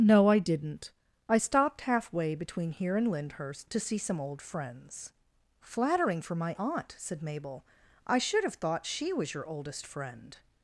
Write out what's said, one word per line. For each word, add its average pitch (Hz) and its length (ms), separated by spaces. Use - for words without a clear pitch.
"No, 208 260
I 208 100
didn't. 151 520
I 226 80
stopped 277 460
halfway 165 560
between 165 340
here 185 240
and 226 160
Lyndhurst 147 600
to 220 80
see 214 180
some 185 240
old 143 220
friends." 139 680
"Flattering 247 640
for - 140
my 170 240
aunt," 262 400
said 156 240
Mabel. 147 420
"I 247 140
should 415 240
have 370 120
thought 165 300
she 339 280
was 202 200
your 139 120
oldest 147 420
friend." 127 500